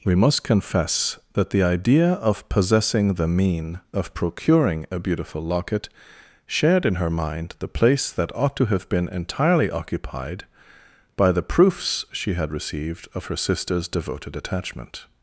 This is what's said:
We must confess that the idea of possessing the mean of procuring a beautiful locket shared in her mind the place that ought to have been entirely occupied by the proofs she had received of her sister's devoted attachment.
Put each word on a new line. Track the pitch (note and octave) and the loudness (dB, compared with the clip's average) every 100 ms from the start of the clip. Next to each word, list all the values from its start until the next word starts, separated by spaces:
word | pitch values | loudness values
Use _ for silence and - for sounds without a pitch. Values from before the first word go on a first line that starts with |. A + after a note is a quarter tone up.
We | G#2 | 4
must | F2+ A2 - | 4 4 2
confess | - G#2 - F#2 D#2 - - - _ | 2 0 2 -2 0 -2 -4 -8 _
that | - F#2+ | -2 0
the | G2+ | 2
idea | F2+ F2 F#2+ D3 F3 | 2 2 4 4 4
of | F3+ A2 G2+ - | 2 0 0 0
possessing | - F#2 A2 - A2+ G2+ | 0 4 2 2 2 2
the | E2+ E2 | 2 0
mean | F2 F#2+ E2+ D#2+ F2+ _ | 2 2 0 -6 -10 _
of | G2 - | -6 -6
procuring | - F2 - - E3 B2 D#2+ D2+ | -4 -4 -2 2 4 4 0 -4
a | F2+ | -6
beautiful | F#2 E2 D#2 D#2 | -2 -2 -4 -8
locket | D#2+ F2 - G#2 - _ - - - _ - | -2 -4 -2 -6 -6 _ -20 -20 -20 _ -8
shared | - D#3 F#3 C#3+ | 0 2 4 2
in | |
her | F2+ E2+ | 0 0
mind | E2 D#2 D#2 E2+ - | 0 -2 -4 -10 -10
the | - | -8
place | - A#2 C#3 - | 2 2 2 -2
that | - E2+ | -4 -4
ought | - C#3 - | -2 -4 0
to | A2 | 0
have | G2 - | 0 0
been | F#2 F2+ | -2 -2
entirely | F#2 E2+ - D#3 F3 G2+ | -4 -8 -2 2 2 0
occupied | E2 - E2+ - C2+ C2+ F#2 - _ - - - _ _ - | -4 -6 -6 -6 -8 -8 -10 -14 _ -20 -20 -20 _ _ 2
by | F#2 | 2
the | F2 | 2
proofs | - - F#3+ - - - - | 0 4 4 4 -8 -8 -8
she | - - | -8 -4
had | E2+ D#2 | -2 -2
received | D#2 - D#2 D#2 E2 - | -6 -6 -6 -6 -8 -10
of | F#2 | -10
her | - | -6
sister's | E2 - F2+ - F2+ E2+ | -6 -2 -2 0 -2 -2
devoted | F2 D#2 C2 - C#2+ | -4 -4 -8 -8 -10
attachment. | - F#2 - - A1 - - _ | -6 -6 -6 -12 -14 -18 -20 _